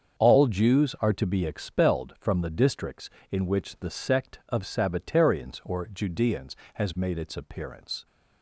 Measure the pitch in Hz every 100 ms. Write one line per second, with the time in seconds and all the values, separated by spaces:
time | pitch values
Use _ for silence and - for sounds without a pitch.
0 | _ _ 113 120 139 95 117 135 147 -
1 | 107 95 95 95 82 - - - 160 73
2 | 65 - - 92 82 80 139 - - -
3 | - - _ 95 90 196 - - 87 -
4 | - 131 - - _ 117 95 - 95 87
5 | - 165 160 82 64 - - 90 90 101
6 | 98 82 120 131 65 - - - 101 90
7 | 92 82 80 - - - 78 - - -
8 | - _ _ _